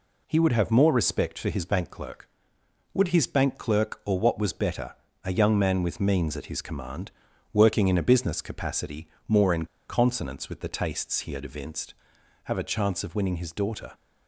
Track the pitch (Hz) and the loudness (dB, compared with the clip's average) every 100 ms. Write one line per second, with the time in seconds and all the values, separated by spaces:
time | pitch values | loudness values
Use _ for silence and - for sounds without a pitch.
0 | _ _ _ 156 165 117 95 113 156 127 | _ _ _ 0 2 2 4 6 6 4
1 | - - 85 - 104 90 85 95 85 - | 0 -2 -2 -2 -2 -2 0 -2 -2 -8
2 | 65 57 - _ _ _ _ _ _ 185 | -10 -12 -20 _ _ _ _ _ _ -2
3 | 180 165 131 139 135 - - 107 110 - | 2 2 2 2 0 0 0 0 0 -6
4 | - 92 110 104 104 - 95 - 64 - | -4 0 0 0 -4 -2 -4 -4 -10 -14
5 | _ _ 95 92 107 107 95 92 87 - | _ _ -4 2 4 4 2 2 -2 0
6 | 101 95 82 76 - - - 73 64 71 | 0 2 0 -4 -8 -10 -8 -10 -8 -10
7 | 101 _ _ _ _ 101 110 110 95 90 | -12 _ _ _ _ 4 4 6 2 4
8 | 76 123 - 78 - - 78 - 87 73 | 4 4 2 -6 -8 -6 -6 -6 -8 -10
9 | - _ - 104 98 82 80 _ - - | -14 _ 0 2 4 2 -2 _ -6 0
10 | 120 - 69 69 - 85 - - 87 78 | 0 0 -8 -8 -12 -8 -8 -4 -4 -4
11 | - - - 69 69 73 69 - - - | -6 -8 -6 -8 -8 -10 -10 -10 -12 -18
12 | _ _ _ _ - 104 87 - 101 92 | _ _ _ _ -6 -6 -4 -2 -2 -2
13 | 87 107 95 87 85 - 101 110 60 - | -4 -2 -2 -2 -6 -4 -4 -4 -12 -18
14 | _ _ | _ _